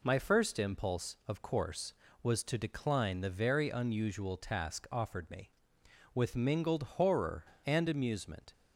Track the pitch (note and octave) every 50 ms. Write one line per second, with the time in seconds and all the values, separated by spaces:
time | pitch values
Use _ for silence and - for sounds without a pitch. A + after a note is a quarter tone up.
0 | - B2+ C3 C3+ - - G3 A#3 A3 - - - G#2 G2+ G2 - - G2 F2+ F2
1 | - - - _ _ - G#2 - - - - A2 E2 E2+ D#2+ - - - - _
2 | - - - - - A#2+ A#2 A2 - - - A2 A2 G#2+ - - - D3 C#3+ C3+
3 | A#2 G2 F2+ F2+ F#2 G2 F#2 F#2+ A2+ B2 C3+ D3+ D3+ C3 - B2 B2 A#2+ A2 G#2+
4 | A2 G#2+ F#2+ G#2 G2 F#2+ F#2 - - - A2+ F#2+ E2 D#2 - - - - B2+ A#2+
5 | A2+ - - F#2 D#2+ - - G2 G#2+ _ _ _ _ _ _ _ _ - - -
6 | - - - B2+ A#2+ A2+ - B2 A#2+ C3+ D3+ E3 D#3+ E3 E3 D#3 C#3 - - -
7 | F3 F#3+ F3+ C3 F2+ D#2+ E2 - - - - - _ C#3 C#3+ E3 E3+ E3 D#3 C#3+
8 | C3 A#2+ A2 F#2+ - - D#2 - - - - _ _ _ _